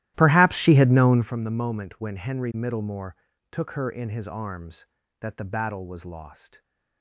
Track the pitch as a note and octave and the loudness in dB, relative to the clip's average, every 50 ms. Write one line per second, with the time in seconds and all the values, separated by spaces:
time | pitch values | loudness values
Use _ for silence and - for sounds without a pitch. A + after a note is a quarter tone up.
0 | _ _ _ - D#3+ D3+ D3 F3+ F3+ F3+ - - - - D3+ C3+ C#3 B2 B2+ C3 | _ _ _ 4 4 6 8 6 4 4 2 2 6 6 8 8 8 8 6 6
1 | B2+ B2+ B2 A#2+ A2+ - B2 A#2 A2+ A2 A2 A#2 A#2+ A#2+ A2+ G#2+ G2+ F2+ - _ | 6 6 4 4 2 -2 -6 -6 -6 -6 -4 -4 -4 -6 -6 -8 -10 -12 -12 _
2 | A2 G#2+ G2+ F2+ F2 B2+ C3 C3 B2+ A#2+ A2+ A2+ A#2 B2 A#2 A2 G#2+ G#2 G2+ G2 | -10 -10 -8 -8 -8 -8 -8 -6 -6 -6 -6 -6 -6 -4 -6 -6 -6 -6 -8 -8
3 | F#2+ F#2 - _ _ _ _ _ _ _ - - D#3+ - - D3 C3 B2 - - | -10 -12 -14 _ _ _ _ _ _ _ -8 -8 -8 -8 -6 -6 -6 -6 -6 -8
4 | A#2+ A2 G2+ A#2 G2+ E2+ D#2 A2 A2 G2+ F#2 F2 E2+ E2 E2 - - _ _ _ | -8 -8 -8 -8 -10 -10 -10 -10 -10 -10 -10 -10 -12 -14 -16 -18 -20 _ _ _
5 | _ _ _ _ - A2 - - G#2+ F#2 A2+ A2 A2+ A2 G#2 F#2+ F#2 F2+ F2+ F2 | _ _ _ _ -12 -12 -10 -10 -12 -8 -6 -6 -6 -6 -8 -10 -12 -12 -14 -14
6 | F2 F2+ E2+ D#2+ D#2 D2+ - - - - _ _ _ _ _ _ _ _ _ _ | -14 -14 -14 -14 -16 -18 -20 -20 -20 -20 _ _ _ _ _ _ _ _ _ _